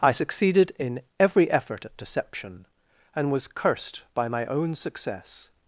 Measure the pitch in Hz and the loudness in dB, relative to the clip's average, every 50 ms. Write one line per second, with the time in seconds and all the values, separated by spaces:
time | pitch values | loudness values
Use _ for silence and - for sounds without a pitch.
0 | - 139 123 - 143 - - - 208 190 180 190 185 - - - 143 123 123 127 | 6 4 4 2 -4 -4 0 2 2 4 6 4 4 4 0 -6 -6 -6 -6 -8
1 | _ _ _ _ 196 190 - 202 170 - - 143 - - 113 98 - 110 - - | _ _ _ _ 2 4 6 4 4 4 2 0 0 -2 -10 -10 -10 -16 -14 -14
2 | 101 - - 143 - _ - - - 98 92 92 92 _ _ _ _ _ _ _ | -14 -6 -6 -6 -6 _ -12 -14 -12 -12 -16 -18 -20 _ _ _ _ _ _ _
3 | _ _ _ 156 143 143 139 135 - - _ - - 185 123 - - - - - | _ _ _ -2 0 0 0 -2 -4 -6 _ 0 0 0 0 0 -6 -14 -16 -18
4 | _ _ _ 120 117 117 120 120 117 - 135 147 165 165 160 - - 165 _ - | _ _ _ -4 -2 -2 -2 -4 -4 -2 -2 -2 -2 -2 -4 -6 -8 -10 _ -8
5 | - 131 101 90 - - - - - _ _ _ _ | -8 -8 -8 -8 -12 -18 -18 -18 -20 _ _ _ _